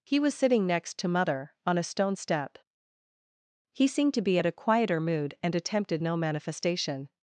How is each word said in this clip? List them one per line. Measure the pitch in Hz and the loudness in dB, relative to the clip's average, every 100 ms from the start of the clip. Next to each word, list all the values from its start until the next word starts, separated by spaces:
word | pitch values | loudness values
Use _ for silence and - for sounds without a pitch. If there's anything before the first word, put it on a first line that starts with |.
He | _ 285 | _ 2
was | 294 | 2
sitting | - 262 240 185 | 2 4 4 4
next | 170 - - | 0 -2 -4
to | 180 | 0
mother | 175 175 135 143 _ | 2 0 -2 -6 _
on | - 175 | -2 0
a | |
stone | 170 - 196 | -2 -2 -2
step. | 196 - 160 135 - _ _ _ _ _ _ _ _ _ _ _ | -2 -2 -2 -2 -12 _ _ _ _ _ _ _ _ _ _ _
He | - 269 | 0 0
seemed | - 285 | 2 0
to | 254 | 2
be | 190 180 | 2 2
at | 170 | 0
a | |
quieter | - - 226 220 165 | -2 0 2 2 0
mood | 160 160 147 - | 0 -2 -4 -4
and | 175 | -2
attempted | 170 - 214 208 160 | -2 -2 -4 -2 -2
no | 165 | 0
manifestation. | 170 160 151 - 156 180 175 - 135 143 _ _ | 0 -2 -2 -6 -4 -2 -2 -4 -6 -10 _ _